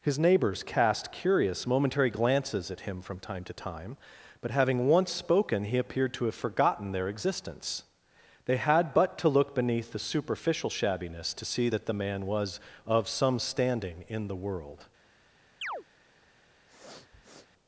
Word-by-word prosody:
His 145 Hz, -2 st, 0 dB
neighbors 165 Hz, -, +4 dB
cast -, -, +2 dB
curious 175 Hz, -, +1 dB
momentary 135 Hz, +1 st, +3 dB
glances 120 Hz, -3 st, 0 dB
at 90 Hz, -, -9 dB
him 95 Hz, -3 st, -7 dB
from 95 Hz, 0 st, -10 dB
time 95 Hz, -1 st, -8 dB
to -, -, -11 dB
time, -, -, -10 dB, 0.4 s
but -, -, -4 dB
having 130 Hz, -2 st, +3 dB
once 175 Hz, +4 st, +5 dB
spoken 175 Hz, -, +2 dB
he 120 Hz, +5 st, -1 dB
appeared 130 Hz, 0 st, 0 dB
to 125 Hz, -, -2 dB
have 110 Hz, -, 0 dB
forgotten 105 Hz, -4 st, +1 dB
their 95 Hz, -1 st, -2 dB
existence. 175 Hz, -, -4 dB, 0.6 s
They 130 Hz, -, +2 dB
had 155 Hz, +2 st, +3 dB
but 185 Hz, -, +4 dB
to 160 Hz, -, +5 dB
look 140 Hz, 0 st, +3 dB
beneath 120 Hz, -3 st, 0 dB
the 110 Hz, -, -6 dB
superficial 155 Hz, +7 st, -1 dB
shabbiness 90 Hz, -4 st, -2 dB
to -, -, -9 dB
see 120 Hz, -1 st, +1 dB
that 110 Hz, -2 st, -1 dB
the 115 Hz, -, 0 dB
man 100 Hz, -1 st, -4 dB
was 105 Hz, -2 st, -2 dB, 0.3 s
of 115 Hz, -1 st, +2 dB
some 125 Hz, +2 st, +2 dB
standing 125 Hz, -9 st, -1 dB
in 110 Hz, -2 st, -5 dB
the 95 Hz, -, -6 dB
world. 90 Hz, -6 st, -8 dB
120 Hz, 150 wpm, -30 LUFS, 100-135 Hz, 0.6 s, once